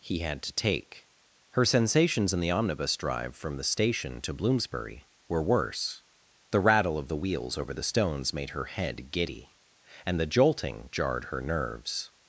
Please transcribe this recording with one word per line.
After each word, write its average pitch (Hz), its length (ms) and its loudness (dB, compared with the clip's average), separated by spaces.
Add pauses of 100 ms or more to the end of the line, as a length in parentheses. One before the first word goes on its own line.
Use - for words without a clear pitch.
he 90 180 -2
had 76 220 -4
to - 120 -10
take; - 540 -2 (440)
her 127 120 4
sensations 117 720 4
in 87 60 2
the 85 120 2
omnibus 78 460 0
drive 62 380 -4
from 73 220 -6
the 67 60 -6
station 104 580 0
to - 120 -6
Bloomsbury 67 720 -2 (220)
were 82 160 2
worse. 87 580 0 (480)
The 107 100 4
rattle 95 380 6
of 71 100 -4
the 78 80 0
wheels 76 420 -2
over 65 160 -4
the 64 100 -6
stones 78 520 0
made 71 180 -6
her 69 120 -6
head 65 480 -6
giddy, 85 420 -4 (520)
and 90 140 0
the 80 60 4
jolting 76 640 2
jarred 64 360 -2
her 65 160 -6
nerves. 65 680 -4 (160)